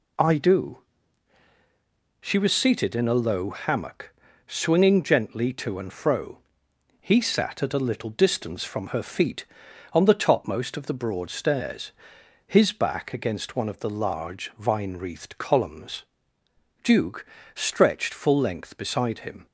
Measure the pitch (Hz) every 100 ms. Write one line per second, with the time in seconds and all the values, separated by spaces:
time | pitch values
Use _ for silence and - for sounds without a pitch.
0 | _ - 156 156 175 185 71 - _ _
1 | _ _ _ _ _ _ _ _ _ _
2 | _ _ - 202 196 - 262 247 98 117
3 | 117 123 113 95 98 - - 131 76 -
4 | - _ _ _ _ - - 165 190 196
5 | - 139 107 110 123 127 123 95 95 -
6 | 156 117 71 - _ _ _ _ _ _
7 | - 226 - - 78 - 135 143 127 104
8 | 113 110 185 - 82 87 - 117 92 113
9 | - - 156 - - - - - - 160
10 | 196 208 - - - 110 127 - 143 131
11 | 117 92 87 - - 139 73 - - _
12 | - - _ _ _ 196 214 - 82 -
13 | - - 120 104 - - 107 98 113 104
14 | 104 80 82 95 - - 107 107 98 90
15 | 92 80 - - - 139 85 78 - -
16 | _ _ _ _ _ _ _ _ - 226
17 | 82 - - - - - - - 156 76
18 | - - 151 143 117 85 - - 107 135
19 | 123 110 - - -